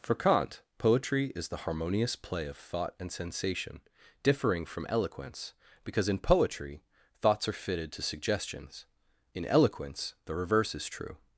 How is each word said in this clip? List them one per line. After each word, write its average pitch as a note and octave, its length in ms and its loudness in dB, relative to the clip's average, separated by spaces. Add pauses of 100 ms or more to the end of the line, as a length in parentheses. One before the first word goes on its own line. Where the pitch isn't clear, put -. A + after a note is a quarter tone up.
For - 140 0
Kant, B2+ 460 2 (180)
poetry C3 560 4
is E2+ 140 -4
the - 80 -6
harmonious F2 580 0
play E2 320 -6
of C#2+ 100 -10
thought E2+ 420 -6
and F2+ 120 -8
sensation, - 720 -6 (420)
differing G#2 420 4
from - 240 -8
eloquence, - 640 -4 (300)
because G2+ 260 0
in G2 80 2
poetry E2 640 2 (400)
thoughts G#2+ 260 4
are G#2+ 60 -2
fitted E2 400 -4
to - 120 -8
suggestions, - 840 -6 (480)
in F2 100 -4
eloquence G2 680 2 (100)
the - 100 -4
reverse F#2 400 2
is - 120 -8
true. - 300 -10 (200)